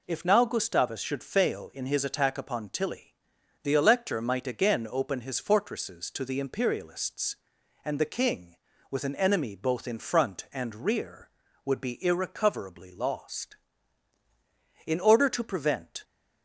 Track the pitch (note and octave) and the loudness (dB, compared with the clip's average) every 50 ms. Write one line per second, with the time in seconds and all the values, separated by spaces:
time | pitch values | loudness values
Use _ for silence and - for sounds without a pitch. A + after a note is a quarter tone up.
0 | _ - E3+ - - F3+ F#3+ A#3 B3 A3+ - A3+ - - - D3+ B2+ A#2+ A2+ G2+ | _ -4 -6 -2 2 4 6 6 4 4 0 -2 -2 2 2 2 2 2 0 -8
1 | - - D3+ B2 - - - G3 F#3 D3+ G#2 G2+ G2 F#2 - C3+ B2+ C3 C#3+ C#3+ | -4 -4 -4 -6 -6 0 2 2 4 4 0 -4 -8 -10 -8 -8 -2 0 0 0
2 | B2+ C3+ - D3 C#3+ C3+ - - - - B2+ A#2 G#2+ G2 - - F#3+ F3 A2 - | 0 -2 0 0 0 0 0 -4 -6 -4 -6 -6 -6 -8 -4 -4 -4 -4 -4 -8
3 | - _ _ _ _ _ _ _ _ _ _ _ _ C#3+ D3 D3 D3 G3 A#3+ A#3+ | -12 _ _ _ _ _ _ _ _ _ _ _ _ 2 2 6 6 6 4 4
4 | - - B2+ A2+ A2+ A#2+ B2+ B2+ - C3+ A2+ - F#3 G#3 F#3+ B2 A2+ G#2+ A#2 C3+ | 2 -4 -4 -2 0 0 -2 -2 -2 -6 -2 0 2 2 2 0 -2 -2 -2 -2
5 | C3+ - C#3+ B2+ A2 C3 B2 - - - G#3 G#3 G3+ - A2+ - - - F2+ E2+ | -2 -2 -4 -4 -4 -4 -6 -6 2 2 2 2 2 -2 -8 -8 -8 -8 -8 -10
6 | - - _ - C3+ A#2+ C3 C3+ C#3 C3 - G3 B3 A3 D#3 G#2 E2+ D#2+ - - | -12 -10 _ -6 -4 -2 -2 -4 -4 -4 -4 -2 0 0 0 -2 -6 -10 -8 -6
7 | - - _ - - - - _ _ _ _ _ _ _ _ _ _ D3+ D3+ C#3 | -8 -6 _ -4 -6 -6 -6 _ _ _ _ _ _ _ _ _ _ -4 0 0
8 | D3+ D3+ - - B3+ B3 C#3+ F2+ F2 F2 - _ _ _ _ _ _ _ C#3 B2+ | 0 -2 0 0 0 0 0 -2 -8 -20 -20 _ _ _ _ _ _ _ -6 -2
9 | - C#3 C#3+ - F#3+ F#3+ G#3 F#3 C#3+ A2 G2 F#2 G#2 B2+ B2+ A#2 - B2+ A#2 A2 | -2 -4 0 2 2 4 4 2 0 -4 -6 -2 0 0 0 0 -2 -6 -6 -6
10 | - - - E3 C#3 G#2+ F#2 - - _ - C3+ B2+ A#2 G#2 G#2+ B2+ F#3+ A#3+ A3 | -4 2 4 4 4 2 -2 -12 -16 _ -6 -6 -4 -4 -6 -4 -2 0 0 0
11 | A#2 F2 - - - _ _ _ _ _ _ _ _ C#3 C3+ G#2+ - B2+ A#2+ - | -2 -6 -12 -18 -20 _ _ _ _ _ _ _ _ -2 -2 0 0 -6 -6 -2
12 | F#3 F3+ F3 F3 F#3 F3 _ - G#3+ G#3+ E3+ A#2+ G2 F#2+ F2+ F2 F#2 F#2 F2+ F#2 | 0 0 2 2 -2 -4 _ 2 2 2 2 2 -8 -8 -12 -14 -18 -16 -6 -4
13 | A#2+ C3+ C3 - - - - - - _ - _ _ _ _ _ _ _ _ _ | -2 -2 -2 -4 -8 -12 -10 -10 -10 _ -16 _ _ _ _ _ _ _ _ _
14 | _ _ _ _ _ _ _ _ _ _ _ _ _ _ _ _ - - D#3+ F3+ | _ _ _ _ _ _ _ _ _ _ _ _ _ _ _ _ -4 -4 -2 2
15 | F3 G#3+ A3 A#3 C#4 C4 - - A3+ - G3 D#3+ C3 D3+ C3 F#2 - _ _ - | 6 6 8 8 6 2 2 -2 -4 -4 -4 0 2 2 2 2 -2 _ _ -18
16 | - _ _ _ _ _ _ _ | -18 _ _ _ _ _ _ _